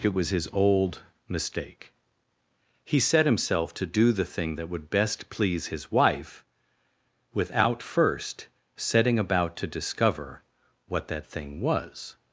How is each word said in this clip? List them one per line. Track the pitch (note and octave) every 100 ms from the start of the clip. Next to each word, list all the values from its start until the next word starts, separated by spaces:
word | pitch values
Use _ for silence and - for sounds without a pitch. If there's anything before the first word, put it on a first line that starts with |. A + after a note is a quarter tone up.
It | G#2+
was | F#2 E2
his | F#2 E2+
old | G2 G2+ G2 F#2+ - - _ _
mistake: | F2 - - C#2+ - - _ _ _ _ _ _ _ _ _
he | - D3
set | - D#3 D3+
himself | A2+ - F2+ E2
to | -
do | F2 G#2+ A#2+
the | G2+
thing | E2+ - D#2+
that | D2+ E2
would | F2 D#2
best | G2 G#2+ - -
please | - G2+ F2 -
his | D#2+ -
wife, | A2+ A#2+ C#2+ D2+ - _ _ _ _ _ _ _ _ _
without | G#2 F2+ A#2 A2+ A#2
first | - - C3+ D2 - - - _ _ -
setting | - A#2 A#2 A#2
about | F2+ F#2 E2+ -
to | F2
discover | D#2+ - - A2+ E2+ C#2 C#2+ _ _ _ _ _
what | E2+ -
that | D#2 -
thing | - C#2+ D2
was. | B2+ G2 - - - - _